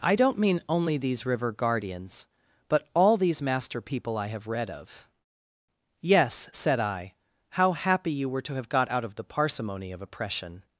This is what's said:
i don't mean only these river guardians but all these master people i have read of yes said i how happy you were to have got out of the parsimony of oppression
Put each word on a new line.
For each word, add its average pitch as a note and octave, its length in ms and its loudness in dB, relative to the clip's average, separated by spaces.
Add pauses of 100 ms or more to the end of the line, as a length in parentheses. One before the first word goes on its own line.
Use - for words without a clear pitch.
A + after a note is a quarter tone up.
i F3+ 140 4
don't B3+ 240 2
mean F#3+ 280 2
only E3+ 300 2
these B2+ 280 -2
river A#2+ 260 0
guardians G#2 720 -2 (420)
but D3+ 280 2
all G3+ 220 6
these F3 260 2
master C3 400 -2
people A#2 360 -4
i G#2 120 -2
have G#2+ 180 -6
read A2+ 240 -4
of - 380 -14 (920)
yes E3 520 2
said C3+ 280 0
i G2 340 -4 (360)
how F#3 220 2
happy F3+ 400 -2
you C#3 160 -2
were C3 140 -4
to C3+ 140 -8
have B2 120 -6
got B2+ 220 2
out B2 160 -2
of G#2 100 -12
the G#2+ 80 -10
parsimony G2+ 680 -4
of F#2 100 -10
oppression F#2+ 600 -8 (160)